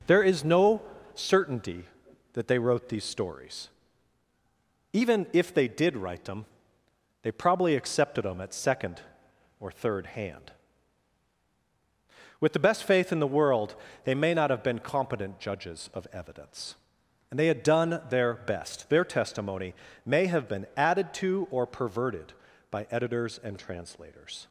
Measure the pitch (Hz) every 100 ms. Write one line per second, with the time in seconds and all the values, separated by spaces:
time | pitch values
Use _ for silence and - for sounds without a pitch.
0 | - 190 190 175 151 170 202 214 - -
1 | - - - 190 160 120 98 87 87 _
2 | - _ _ 120 113 127 120 120 - 107
3 | - - 92 69 65 - - _ _ _
4 | _ _ _ _ _ _ _ _ _ 202
5 | 240 220 170 175 175 160 127 104 165 127
6 | 92 87 - 98 - _ _ _ _ _
7 | _ _ 113 - 175 180 175 139 - -
8 | 143 - 104 90 95 - 135 127 92 85
9 | - _ _ _ _ _ 98 - 120 101
10 | 82 117 98 71 - - _ _ _ _
11 | _ _ _ _ _ _ _ _ _ _
12 | _ - - _ 156 - 202 214 - 190
13 | 180 160 143 143 147 120 104 - - -
14 | - 135 160 165 147 123 127 113 - 139
15 | 127 110 98 92 - 98 92 82 - 95
16 | 90 95 85 - 71 - - - _ _
17 | _ _ _ 131 160 139 151 160 165 170
18 | 120 127 120 113 - 95 - - - 156
19 | 180 131 107 - 101 95 92 - - -
20 | 117 143 185 170 120 101 101 - 156 185
21 | 180 - 190 190 180 131 120 - 123 104
22 | 127 95 78 - _ _ _ 104 107 117
23 | 123 120 117 - 110 98 - 87 85 -
24 | 78 73 - - -